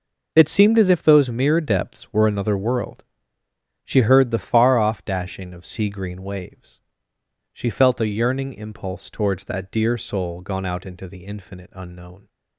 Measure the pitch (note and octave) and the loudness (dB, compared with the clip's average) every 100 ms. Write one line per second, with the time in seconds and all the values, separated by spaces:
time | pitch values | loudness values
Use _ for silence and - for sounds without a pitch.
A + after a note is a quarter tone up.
0 | _ _ _ - D#3 - G#3 A3+ F#3 F3+ | _ _ _ 4 4 6 6 6 4 4
1 | - D3+ B2 A#2 C#3 D#3+ D3 F#2+ - - | 6 6 4 0 0 0 0 0 -2 -12
2 | - G#2+ G#2+ G2+ G2+ G2 G#2 B2 G2+ - | -4 2 2 2 -2 -2 -2 -2 -4 -12
3 | _ _ _ _ _ _ _ _ - C3+ | _ _ _ _ _ _ _ _ 0 2
4 | A2+ C3 B2+ A2+ - A#2+ B2 B2 G#2+ G#2+ | 6 4 4 -2 2 4 4 4 0 -2
5 | - F#2 F2+ - F#2 F2+ - - G#2+ G2+ | -4 -4 -4 -10 -12 -12 -10 -4 -4 -2
6 | F#2 F2+ F#2+ G2 F2+ - _ - _ _ | -6 -6 -6 -6 -8 -14 _ -20 _ _
7 | _ _ _ _ _ - A#2+ - C3 B2 | _ _ _ _ _ -6 -6 0 0 0
8 | A2 G#2 A#2+ C3 C3+ G#2 G#2+ G#2 F#2+ F2+ | -4 -2 -4 -4 -8 -10 -14 -10 -10 -10
9 | - - G#2 F#2 - F#2+ F#2+ A2 A2 A#2+ | -14 -4 -2 -2 -6 -8 -4 -2 -2 -2
10 | - G2 F2+ F2 F#2 F#2+ F#2+ F2+ F#2+ F2+ | -4 -4 -4 -8 -6 -4 -4 -6 -8 -12
11 | F#2 F2+ F#2 G#2 - F#2 F2+ F#2+ F2+ F2 | -12 -12 -10 -12 -12 -16 -14 -14 -12 -12
12 | F2 F#2 G2 _ _ | -16 -18 _ _ _